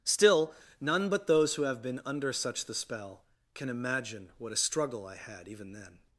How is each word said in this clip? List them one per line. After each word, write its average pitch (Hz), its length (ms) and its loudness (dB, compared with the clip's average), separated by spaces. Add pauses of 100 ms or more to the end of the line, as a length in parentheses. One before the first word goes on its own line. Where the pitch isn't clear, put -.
Still, 170 500 6 (260)
none 180 300 0
but 202 180 0
those 156 280 6
who 147 80 0
have 131 180 -2
been 127 240 -6
under 139 280 -2
such - 320 -4
the 147 80 -10
spell 104 500 -8 (300)
can 135 160 -8
imagine 120 680 -4
what 113 140 -8
a 110 40 -6
struggle 123 500 0
I 95 100 -12
had 92 320 -14
even 101 240 -12
then. 92 280 -18 (180)